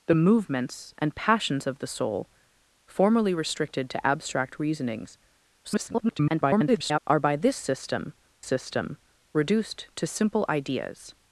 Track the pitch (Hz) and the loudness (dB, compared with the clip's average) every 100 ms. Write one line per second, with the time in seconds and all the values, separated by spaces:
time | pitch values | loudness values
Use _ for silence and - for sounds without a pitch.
0 | - 160 170 226 185 131 127 - - - | 4 4 6 4 2 -4 -4 -8 -18 -4
1 | 151 - - 220 - 139 135 131 135 - | -4 0 2 2 2 -2 -2 -4 -8 -4
2 | 113 98 - _ _ _ _ _ _ - | -2 -2 -6 _ _ _ _ _ _ 2
3 | 196 233 208 170 156 - 151 - 131 - | 4 4 2 0 -4 -4 -4 -2 -4 -2
4 | - 147 - 139 131 - 151 156 127 110 | 0 0 -2 -4 -4 -2 -4 -2 -4 -6
5 | - - _ _ _ _ - 208 - 226 | -10 -18 _ _ _ _ -4 -4 -2 -2
6 | 226 - 147 160 139 208 - 214 - 151 | -2 0 0 2 2 2 4 2 2 -2
7 | - 151 147 147 233 269 - 135 - 113 | 2 2 2 2 0 0 -4 -4 -2 -6
8 | - - _ _ - 131 - 123 92 147 | -6 -14 _ _ -4 -4 -2 -4 -4 -10
9 | _ _ _ 151 147 214 208 - - - | _ _ _ -2 2 0 0 -10 -16 -6
10 | 165 - 214 214 - 151 143 127 50 - | -6 0 0 0 0 -2 -2 -4 -4 -12
11 | - _ _ | -20 _ _